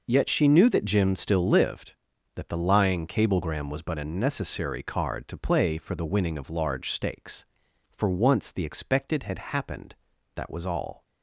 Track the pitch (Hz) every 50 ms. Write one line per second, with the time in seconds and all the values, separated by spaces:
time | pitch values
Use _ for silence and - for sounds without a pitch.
0 | _ - 117 135 - - - - 147 143 147 160 214 247 - - - 101 101 104
1 | 98 95 95 - - - 101 92 87 98 147 180 85 57 52 - - - _ _
2 | _ _ _ _ _ _ _ - - _ 85 85 85 92 98 104 98 95 92 87
3 | 80 - - 110 110 104 98 90 82 82 78 76 73 71 73 76 - - 82 76
4 | 73 76 82 92 113 139 - - 95 - - - 85 71 65 64 - - - 92
5 | 80 65 53 58 64 - - - - - 175 156 104 82 78 80 - - 92 78
6 | 85 78 90 104 90 85 80 73 67 - 82 82 80 73 67 65 - - - -
7 | - - - _ _ - - - - _ _ _ _ _ _ _ _ _ _ -
8 | 110 98 92 90 110 131 139 104 - - - 98 85 73 - - - _ 127 135
9 | - - 156 147 - 101 95 - - - - 143 131 - 73 50 - - - _
10 | _ _ _ _ _ _ _ - - - - 85 85 92 87 78 50 50 50 _
11 | _ _ _ _